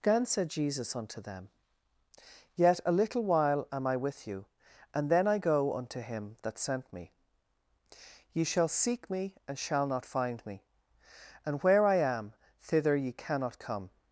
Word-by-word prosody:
Again 225 Hz, +3 st, +4 dB
said 195 Hz, -8 st, 0 dB
Jesus 145 Hz, -5 st, -3 dB
unto 115 Hz, -2 st, -8 dB
them, 95 Hz, -2 st, -12 dB, 1.1 s
Yet 175 Hz, 0 st, +6 dB
a 175 Hz, -, +3 dB
little 220 Hz, +5 st, +2 dB
while 150 Hz, -6 st, +3 dB
am 135 Hz, -1 st, -5 dB
I 130 Hz, 0 st, +1 dB
with 140 Hz, -3 st, -5 dB
you, 100 Hz, 0 st, -8 dB, 0.5 s
and 145 Hz, 0 st, -1 dB
then 175 Hz, +4 st, +5 dB
I 210 Hz, 0 st, +3 dB
go 150 Hz, -6 st, +2 dB
unto 125 Hz, 0 st, -7 dB
him 110 Hz, -2 st, -9 dB
that 110 Hz, 0 st, -6 dB
sent 130 Hz, -3 st, -4 dB
me. 90 Hz, -3 st, -13 dB, 1.2 s
Ye 165 Hz, 0 st, 0 dB
shall 165 Hz, +1 st, +2 dB
seek 240 Hz, +4 st, 0 dB
me, 190 Hz, +1 st, -4 dB
and 140 Hz, 0 st, -7 dB
shall 140 Hz, -2 st, 0 dB
not 130 Hz, -2 st, -3 dB
find 125 Hz, -4 st, -3 dB
me: 100 Hz, -2 st, -11 dB, 0.8 s
and 145 Hz, -2 st, -4 dB
where 195 Hz, +3 st, +7 dB
I 200 Hz, -2 st, +6 dB
am, 115 Hz, -, 0 dB, 0.3 s
thither 155 Hz, -2 st, +2 dB
ye 130 Hz, -3 st, -2 dB
cannot 130 Hz, -1 st, -4 dB
come. 100 Hz, -5 st, -7 dB
140 Hz, 165 wpm, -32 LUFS, 120-175 Hz, 1.2 s, where